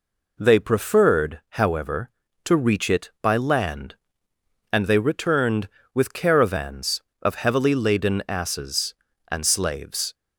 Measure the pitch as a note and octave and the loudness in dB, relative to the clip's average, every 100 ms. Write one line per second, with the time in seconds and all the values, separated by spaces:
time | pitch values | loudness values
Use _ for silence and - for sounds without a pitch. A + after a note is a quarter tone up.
0 | _ _ _ _ G#2+ G#2+ - A2 - G#3+ | _ _ _ _ 4 4 4 -2 2 4
1 | F#3+ E2+ D2+ D#2+ _ - G#2 D#2+ D2+ D#2 | 4 2 -2 -8 _ -2 0 0 -4 -6
2 | B2 _ _ _ - E3+ A#2+ G#2 - F2+ | -8 _ _ _ 0 2 2 0 0 -2
3 | - _ A2 A2+ C3 C#3+ F#2 C#2+ C#2 - | -2 _ -2 0 0 -2 -2 -8 -14 -18
4 | _ _ _ _ _ _ _ G#2+ G2 G#2+ | _ _ _ _ _ _ _ -2 2 2
5 | B2 D#3+ F3 D3+ B2 A2 G2 _ _ B2+ | 2 -2 -2 0 2 -2 -4 _ _ -2
6 | C3 - F3 D#3 G#2+ D#2 C#2+ C#2 - - | -2 -2 2 4 2 0 -6 -8 -6 -8
7 | _ _ - - A#2+ C3 C#3 C#3 G#2+ G#2 | _ _ -6 -2 -2 2 0 2 2 2
8 | G2 G2 - F#2 E2+ - C#2 C2+ - _ | 0 -2 -4 -6 -6 -8 -6 -6 -6 _
9 | _ _ _ E2 - - F2 C#2+ C#2+ - | _ _ _ -4 -2 0 -2 -4 -10 -8
10 | - _ _ | -8 _ _